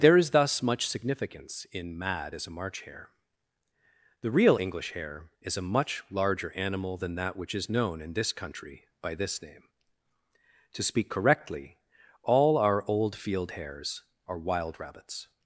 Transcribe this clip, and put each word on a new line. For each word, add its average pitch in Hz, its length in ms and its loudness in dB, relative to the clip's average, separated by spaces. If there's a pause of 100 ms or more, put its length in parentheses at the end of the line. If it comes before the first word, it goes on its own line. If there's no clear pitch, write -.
There 160 160 10
is 170 140 6
thus 143 320 4
much 120 240 0
significance 104 840 -6
in 87 240 -8
"Mad 85 400 -4
as - 140 -10
a 85 40 -14
March 90 320 -8
hare." - 260 -18 (1120)
The 113 100 -2
real 165 260 8
English 90 360 -4
hare 78 400 -10 (100)
is 95 160 -6
a 95 60 -4
much 104 480 -2
larger 98 400 0
animal 95 480 -4
than 90 160 -6
that 92 200 -4
which 92 200 -8
is 98 120 -4
known 104 360 -2
in 80 100 -10
this 110 180 -2
country 76 540 -12 (160)
by 82 140 -6
this 92 260 -6
name. 76 220 -18 (1080)
To 98 100 -4
speak - 260 0
correctly, 95 680 0 (420)
all 143 380 6
our 104 280 4
"old 104 280 0
field 92 380 -4
hares" 73 500 -10 (240)
are 92 100 -6
wild 82 420 -4
rabbits. - 500 -14 (160)